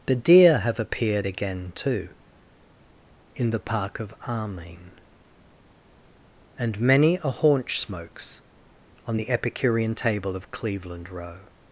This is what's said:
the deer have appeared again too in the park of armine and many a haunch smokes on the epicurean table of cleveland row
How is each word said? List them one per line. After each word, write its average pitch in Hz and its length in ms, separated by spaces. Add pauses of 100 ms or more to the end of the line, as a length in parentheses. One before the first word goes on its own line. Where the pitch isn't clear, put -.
the 135 80
deer 165 440
have 110 200
appeared 104 480
again 92 500
too 104 340 (1300)
in 120 140
the 110 100
park 101 400
of 101 140 (120)
armine 92 680 (1700)
and 113 220
many 139 360
a 151 140
haunch 139 480
smokes - 640 (640)
on 113 120
the 113 140
epicurean 113 680
table 98 400
of - 160
cleveland 90 580
row 87 320 (300)